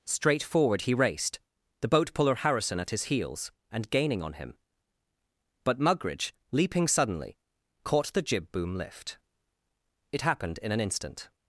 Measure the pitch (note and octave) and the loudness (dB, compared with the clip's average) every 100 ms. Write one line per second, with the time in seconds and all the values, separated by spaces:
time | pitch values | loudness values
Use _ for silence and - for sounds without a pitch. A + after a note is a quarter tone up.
0 | - - D#3 D3 - E3 C#3 G2+ - B2 | -6 0 2 2 2 4 4 4 2 4
1 | B2 - - - _ _ _ _ A2+ D#3 | 2 2 -6 -8 _ _ _ _ 2 2
2 | E3 - C#3+ B2+ D3+ B2 - F2+ F2 G#2+ | 2 2 2 2 2 0 0 -4 -4 -4
3 | - C3+ D2 C2+ - _ _ A2+ A2 C3+ | -2 -2 -2 -8 -12 _ _ -8 0 0
4 | D3+ G#2 D#2+ D#2 B1+ - _ _ _ _ | 2 -2 -4 -8 -12 -14 _ _ _ _
5 | _ _ _ _ _ _ - B2 D3+ F#3 | _ _ _ _ _ _ -2 2 2 2
6 | F#2 C#2+ - _ _ C3 F3+ F3 E3 - | -2 -4 -8 _ _ -2 0 0 2 2
7 | B2+ E2 A#1 - _ _ _ _ - D3 | 2 -2 -6 -14 _ _ _ _ 0 0
8 | - G3+ D3+ G#2 E2+ F#2 F2 F#2 - - | 2 -2 0 -2 -2 -4 -4 -4 -8 -10
9 | - - _ _ _ _ _ _ _ _ | -16 -16 _ _ _ _ _ _ _ _
10 | _ C#3+ D3+ D3+ F2 E2 G#2+ A2 G#2 - | _ -2 -2 0 -4 -4 -2 0 0 -4
11 | C#2+ C#2 - _ | -8 -12 -18 _